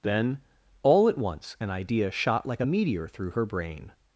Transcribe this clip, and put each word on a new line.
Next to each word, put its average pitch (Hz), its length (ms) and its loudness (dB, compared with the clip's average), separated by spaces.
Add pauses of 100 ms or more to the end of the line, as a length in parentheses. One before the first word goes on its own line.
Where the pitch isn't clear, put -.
Then, 113 400 0 (420)
all 185 260 6
at 190 80 0
once, 92 420 -6
an 104 120 -4
idea 95 400 0
shot - 360 0
like 127 160 -4
a 127 60 0
meteor 131 460 0
through 92 240 -6
her 117 140 0
brain. 85 460 -6 (240)